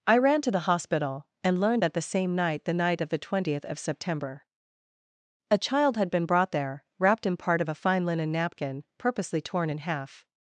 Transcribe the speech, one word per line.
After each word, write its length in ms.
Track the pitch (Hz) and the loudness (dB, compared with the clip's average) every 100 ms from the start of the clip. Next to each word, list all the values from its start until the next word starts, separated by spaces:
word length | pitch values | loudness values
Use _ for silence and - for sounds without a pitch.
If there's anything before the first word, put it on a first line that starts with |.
| - | 4
"I 100 | 240 | 4
ran 240 | 269 302 | 6 2
to 100 | 269 | 0
the 140 | 190 | -2
hospital, 600 | 165 175 - 156 143 135 - _ | 0 0 0 -2 -2 -6 -12 _
and 180 | 190 180 | 0 2
learned 220 | 208 240 | 2 2
that 120 | 170 | 0
the 80 | 170 | -2
same 320 | - 190 185 | -2 -2 0
night, 300 | 180 175 151 | 0 0 -2
the 100 | - | -2
night 280 | 175 175 175 | 0 0 0
of 80 | 156 | -2
the 80 | 160 | -4
twentieth 480 | - 196 156 143 | -2 -2 0 -2
of 120 | - 156 | -4 -6
September, 680 | - 147 - 151 139 135 _ _ _ _ _ _ _ _ _ _ _ | -6 -6 -4 -4 -4 -10 _ _ _ _ _ _ _ _ _ _ _
a 60 | 208 | 0
child 400 | - 269 294 220 | 2 2 2 2
had 120 | 185 | 0
been 160 | 175 | 0
brought 280 | 170 180 185 | 2 2 2
there, 320 | 147 139 139 _ _ | -2 -4 -8 _ _
wrapped 280 | 190 220 196 | 2 2 0
in 80 | |
part 260 | 175 - 170 | -2 0 0
of 60 | 156 | 0
a 80 | |
fine 300 | 156 190 185 | -2 0 0
linen 260 | 175 165 156 | 0 -2 -2
napkin, 540 | 160 170 - 139 135 - _ | -2 -4 -4 -8 -8 -12 _
purposely 440 | 247 247 180 160 | -4 -4 -4 -4
torn 280 | - 180 160 | -2 -2 -2
in 120 | 147 | -4
half. 480 | 151 151 135 - _ _ | -4 -6 -8 -18 _ _